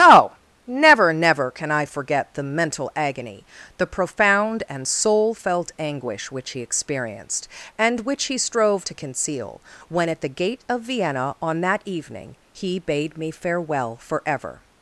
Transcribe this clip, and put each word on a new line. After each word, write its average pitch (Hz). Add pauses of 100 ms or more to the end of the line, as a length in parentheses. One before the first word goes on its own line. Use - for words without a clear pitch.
Oh! 226 (300)
never 247
never 156
can 156
I 151
forget 139
the -
mental 143
agony 131 (320)
the 180
profound 208
and 131
soul 214
felt 175
anguish 135
which 131
he 127
experienced, 117 (300)
and 226
which 277
he 262
strove 208
to -
conceal, 131 (280)
when 170
at 160
the 151
gate 180
of 240
Vienna 156
on 165
that 185
evening 139 (160)
he 185
bade 151
me 160
farewell 151
forever." 135 (200)